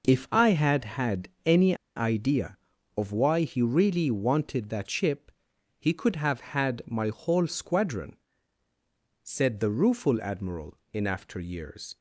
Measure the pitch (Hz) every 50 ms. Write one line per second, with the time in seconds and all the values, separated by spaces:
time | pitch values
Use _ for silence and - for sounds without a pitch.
0 | - - 135 131 - - - 220 233 226 190 147 151 143 143 143 123 104 - -
1 | 127 117 101 92 92 - _ _ _ 160 165 175 185 185 180 - _ _ _ -
2 | 117 113 113 104 110 127 147 127 92 - - _ _ _ _ _ _ _ _ -
3 | 107 98 104 107 127 147 160 170 165 135 - 127 120 117 123 165 196 208 175 175
4 | 165 139 113 101 98 120 139 156 151 - - 127 107 104 113 104 98 - - -
5 | - 165 139 - _ - _ _ _ _ _ _ _ _ _ _ _ 147 - -
6 | - 240 185 156 147 147 139 - - - - 143 135 135 120 117 - - 113 110
7 | 110 110 107 - - - 170 180 175 156 - - - - 170 185 214 175 123 95
8 | 71 - - _ _ _ _ _ _ _ _ _ _ _ _ _ _ _ _ _
9 | _ _ _ _ _ - - - 135 127 110 101 110 107 104 120 180 240 247 233
10 | - 147 123 107 98 98 101 92 95 92 87 82 76 78 - _ _ _ - 107
11 | 104 98 95 95 - - - 98 87 87 90 85 78 73 - - - - - _